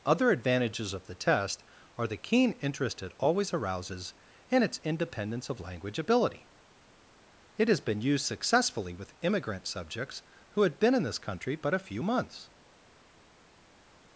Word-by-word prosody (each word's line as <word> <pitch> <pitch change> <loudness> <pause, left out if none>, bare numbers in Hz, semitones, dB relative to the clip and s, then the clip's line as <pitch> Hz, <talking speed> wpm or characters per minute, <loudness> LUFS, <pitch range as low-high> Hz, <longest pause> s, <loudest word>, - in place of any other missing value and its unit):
Other 255 -1 +5
advantages 120 -5 +1
of 95 - -8
the - - -12
test - - +1 0.3
are 120 0 -1
the 105 -1 -6
keen 240 - +4
interest 140 - -3
it 90 - -8
always 195 +3 +2
arouses 90 - -4 0.4
and 255 -1 +6
its 215 - -1
independence 130 - -3
of 140 - -5
language 95 - -8
ability. 230 +9 +2 1.1
It 220 +1 +4
has 210 - +5
been 105 -2 -2
used 140 +2 +2
successfully 235 - +2
with 95 +2 -14
immigrant 135 - -1
subjects - - -6 0.3
who 210 - +3
had 180 -8 +2
been 235 +4 +6
in 250 - +3
this - - -3
country 105 - -5
but 155 0 -2
a 190 - +3
few 190 - -8
months. 230 +7 -2
140 Hz, 155 wpm, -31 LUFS, -, 1.1 s, and